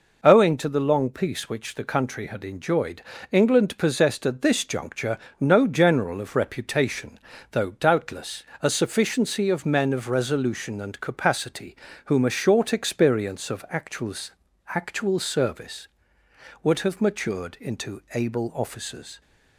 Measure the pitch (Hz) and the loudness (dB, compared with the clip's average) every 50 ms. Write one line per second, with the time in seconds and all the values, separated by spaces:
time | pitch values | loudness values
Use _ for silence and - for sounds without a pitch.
0 | _ _ _ _ - 147 185 226 208 170 151 127 - 151 139 147 139 143 151 143 | _ _ _ _ 8 8 10 10 8 4 2 0 -4 -2 -2 0 2 4 2 2
1 | 135 123 127 - 196 160 107 - - - - 107 - - - - 117 - - 143 | 2 -2 -2 -4 -4 -4 -4 -6 -8 -8 -10 -10 -10 -10 -10 -10 -8 -2 0 0
2 | 131 123 - 120 104 90 113 101 98 98 98 92 - - 175 165 104 85 85 - | 0 0 -4 -10 -10 -10 -10 -10 -10 -10 -12 -8 -4 0 0 0 0 -2 -8 -12
3 | - - - - - _ - 185 214 226 254 247 214 180 - - - 156 135 - | -16 -18 -18 -18 -8 _ 4 4 6 6 6 4 4 2 -2 0 0 0 4 4
4 | 160 147 - - - 139 127 131 - 311 247 - - - - 87 69 85 - - | 2 2 2 0 -4 -4 -2 2 2 2 2 2 -2 -6 -6 -8 -8 -10 -10 -6
5 | - 110 113 - - - _ _ 139 143 180 220 277 208 131 143 170 175 165 131 | -4 -4 -4 -6 -8 -20 _ _ 2 4 4 4 4 2 4 4 6 6 6 2
6 | 101 85 87 98 104 - - 135 104 - - - 120 - - 151 139 110 - - | 0 -2 -6 -8 -10 -2 -2 -2 -2 -2 -6 -10 -10 -4 -2 0 0 0 -4 -10
7 | - - - - _ - - - - _ - 120 104 92 98 _ - 156 170 156 | -12 -14 -20 -20 _ -20 -20 -20 -20 _ -4 -2 -2 -2 -4 _ 4 4 4 4
8 | - - - 87 - - - - - - - - - 143 - - 170 - - 220 | 0 -6 -14 -12 -12 -12 -14 -14 -16 -20 -10 -2 -2 -2 2 0 -2 0 2 0
9 | 220 - - 254 247 - - - 202 196 185 147 - 156 147 143 139 135 135 127 | 0 0 0 -2 -2 0 0 -2 0 0 0 0 0 2 2 2 2 2 0 -2
10 | 113 120 127 131 120 123 151 139 131 120 110 - - - 107 101 101 101 - - | -2 -2 0 0 0 0 -2 0 0 -2 -2 -4 -8 -8 -8 -8 -8 -10 -10 -10
11 | - - 131 - - 170 127 - - 123 _ - - - - _ - - - - | -10 -10 -8 0 0 0 0 0 -6 -10 _ -14 -16 -16 -18 _ -20 -20 -20 -20
12 | _ - 147 131 123 123 - - - 190 202 233 220 - 233 - - - - - | _ 0 2 2 2 2 0 2 2 4 4 4 2 0 -2 -4 -4 -8 2 4
13 | 170 143 120 110 104 98 95 - - - 110 98 - - - 160 - - - - | 4 4 4 2 -2 -6 -8 -10 -8 -10 -10 -10 -8 -8 -8 -8 -8 -8 -10 -8
14 | 123 104 92 - - - _ _ _ _ _ _ _ - - 175 175 - - - | -8 -8 -8 -10 -14 -14 _ _ _ _ _ _ _ -6 -6 -6 -6 -6 -10 -4
15 | 226 202 190 180 - - - 151 131 110 87 - 87 - - - - _ _ _ | -2 -2 -2 -2 -4 -2 0 0 0 0 -2 -8 -16 -16 -16 -18 -18 _ _ _
16 | _ _ _ _ _ _ _ _ - - - _ - 151 165 - - 190 180 - | _ _ _ _ _ _ _ _ -20 -20 -20 _ 0 0 0 2 0 -4 -2 0
17 | 214 208 208 - - 117 101 92 87 87 - _ - 139 110 - - 120 98 - | -2 -2 -2 -2 -6 -6 -4 -6 -8 -12 -14 _ -8 -8 -8 -8 -8 -12 -12 -14
18 | _ _ - 120 120 120 113 120 117 117 - 120 117 - - 113 - - - - | _ _ -4 -2 -2 -2 -2 -4 -6 -4 -4 -6 -6 -6 -6 -12 -12 -12 -12 -14
19 | - - - - _ _ _ _ _ _ _ | -16 -18 -20 -20 _ _ _ _ _ _ _